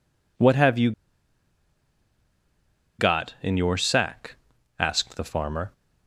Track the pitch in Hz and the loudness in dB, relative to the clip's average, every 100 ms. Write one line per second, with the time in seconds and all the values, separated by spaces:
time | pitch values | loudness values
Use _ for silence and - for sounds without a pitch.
0 | _ _ _ _ 123 131 143 120 120 107 | _ _ _ _ 4 6 2 4 0 0
1 | _ _ _ _ _ _ _ _ _ _ | _ _ _ _ _ _ _ _ _ _
2 | _ _ _ _ _ _ _ _ _ - | _ _ _ _ _ _ _ _ _ -2
3 | 98 82 - - 92 95 90 90 - 131 | 0 0 -4 -8 -4 0 0 -2 0 -2
4 | 87 - - - _ _ _ - 80 - | -2 -8 -20 -20 _ _ _ -4 -4 -2
5 | - - 82 82 76 78 95 _ _ _ | -8 -10 -8 -6 -4 -6 -8 _ _ _